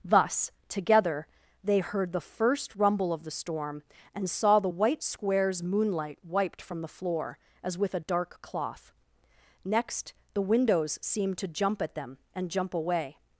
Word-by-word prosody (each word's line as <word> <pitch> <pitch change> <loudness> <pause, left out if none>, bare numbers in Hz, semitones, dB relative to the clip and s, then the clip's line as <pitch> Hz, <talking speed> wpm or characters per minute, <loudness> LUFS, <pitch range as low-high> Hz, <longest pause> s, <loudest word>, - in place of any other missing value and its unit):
Thus, - - +5 0.2
together, 180 -6 +4 0.4
they 200 0 +4
heard 190 -1 -2
the 180 -1 -1
first 240 - 0
rumble 200 -3 +3
of 165 -1 -4
the 155 - -8
storm 150 -2 -5 0.3
and 190 -3 -2
saw 210 +3 +6
the 190 - -1
white 215 - +2
squares 195 -3 +1
moonlight 180 -6 0
wiped 190 +2 -1
from 170 -2 -7
the 160 - -6
floor 170 -1 -4 0.3
as 180 -1 -3
with 195 0 0
a 180 - 0
dark 175 +1 -3
cloth. - - -6 0.7
Next, 220 +5 -1 0.2
the 200 - +1
windows 195 - +3
seemed 195 -3 -1
to 195 - -3
jump 195 +5 0
at 155 - -3
them 135 -3 -8 0.2
and 185 -2 -4
jump 185 -1 -1
away. 165 -4 -1
185 Hz, 160 wpm, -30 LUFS, 165-205 Hz, 0.7 s, saw